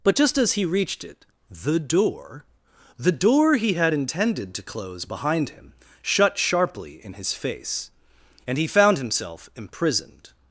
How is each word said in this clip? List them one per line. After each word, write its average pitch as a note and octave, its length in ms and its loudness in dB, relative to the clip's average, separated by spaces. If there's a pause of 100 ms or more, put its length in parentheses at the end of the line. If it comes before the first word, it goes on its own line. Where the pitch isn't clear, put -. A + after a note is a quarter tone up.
But G3 140 4
just C#4+ 220 4
as B3 160 2
he G3+ 120 0
reached F3+ 380 -2
it, D#2+ 220 -18 (260)
the G#2 280 -2
door C#3 680 -2 (520)
the C#3+ 160 2
door C#4+ 420 4
he G#3+ 200 0
had E3 200 2
intended D3 640 -2
to G2+ 80 -8
close F#2+ 420 -10
behind C#3+ 460 -2
him - 240 -20 (260)
shut - 380 2
sharply A2+ 680 -2
in F#2 100 -12
his F#2+ 200 -8
face, - 560 -8 (560)
and B2+ 100 -2
he D#3 100 0
found G3+ 320 6
himself G2+ 560 -6
imprisoned. G#2+ 760 -6 (200)